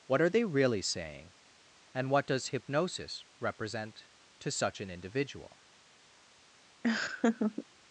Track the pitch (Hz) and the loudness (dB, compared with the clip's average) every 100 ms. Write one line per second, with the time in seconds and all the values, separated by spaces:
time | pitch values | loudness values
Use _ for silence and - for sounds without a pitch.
0 | - 135 170 220 226 139 131 107 87 - | 2 4 6 4 2 4 4 2 -2 -4
1 | 80 71 78 - - - - - - 131 | -6 -12 -18 -20 -20 -20 -20 -20 -8 -4
2 | 131 139 - 131 - 127 - 143 180 - | 2 2 4 -2 0 -6 0 0 0 -4
3 | 71 - - - 110 - 110 113 107 - | -10 -12 -14 -6 -6 -4 -6 -4 -8 -12
4 | - - - - 151 - 110 - 98 90 | -20 -20 -20 -8 -6 0 -2 -2 -8 -8
5 | 95 123 139 87 - - - - - - | -4 -2 -4 -6 -16 -20 -20 -20 -20 -20
6 | - - - - - - - - 240 226 | -20 -20 -20 -20 -20 -20 -20 -2 0 0
7 | - - 233 226 220 - - - - | -2 2 0 2 -2 -2 -12 -20 -20